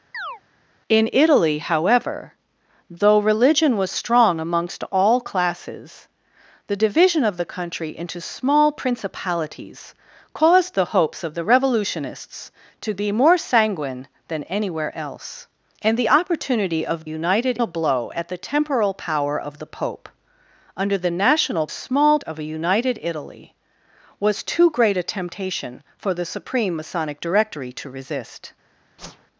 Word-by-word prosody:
In 220 0 +4
Italy, 260 - +5
however, 170 +10 0 0.6
though 205 +5 +4
religion 245 +5 +4
was 190 -1 -1
strong 230 -8 +3
amongst 170 +1 -3
all 200 +6 +3
classes, 180 -7 -5 0.6
the 205 - -2
division 310 - +4
of 200 -5 -1
the 175 - -1
country 170 -3 -7
into 175 +1 -8
small 295 - +2
principalities 195 - -5 0.4
caused 360 +3 +4
the 185 -2 +2
hopes 175 -6 0
of 160 -2 -5
the 170 0 -5
revolutionists 245 -3 0 0.3
to 215 - -3
be 205 +1 -3
more 300 - +5
sanguine 155 - 0 0.2
than 155 -3 -5
anywhere 180 -5 -4
else, - - -9 0.4
and 220 +1 +2
the 240 -2 +1
opportunity 255 - +1
of 160 -1 -5
united 185 +11 -1
a 235 - +3
blow 155 - -2
at 170 0 -5
the 180 0 -7
temporal 270 - 0
power 150 -5 -2
of 145 0 -10
the - - -10
Pope - - -7 0.7
under 200 +1 0
the 180 -1 -1
national 180 - +2
small 295 - +2
of 160 - -8
a 155 - -7
united 185 +11 -1
Italy, 165 -3 -8 0.6
was 210 +1 0
too 345 0 +4
great 235 -10 +2
a 180 - -1
temptation 180 - -6 0.2
for 195 - -2
the 175 0 -4
Supreme 210 0 -3
Masonic 155 -2 -5
Directory 170 -8 -1
to 140 - -10
resist. 135 0 -9
195 Hz, 135 wpm, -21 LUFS, 165-240 Hz, 0.7 s, Italy